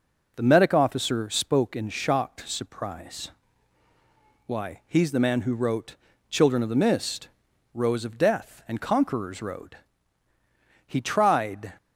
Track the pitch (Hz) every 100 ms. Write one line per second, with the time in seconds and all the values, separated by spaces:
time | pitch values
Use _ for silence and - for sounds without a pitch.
0 | _ _ _ - 120 160 190 160 135 131
1 | - 120 107 - - 143 120 127 107 -
2 | - 135 - - - - 104 - 104 82
3 | - - - _ _ _ _ _ _ _
4 | _ _ _ _ - 117 98 85 _ 165
5 | 165 135 123 123 110 117 120 113 - -
6 | _ _ _ - 147 123 110 120 220 107
7 | - - - _ _ _ _ 117 120 117
8 | 113 113 180 208 - - - 113 - 240
9 | 277 123 92 95 104 90 - - _ _
10 | _ _ _ _ _ _ _ _ _ 135
11 | - - 208 147 107 101 104 - _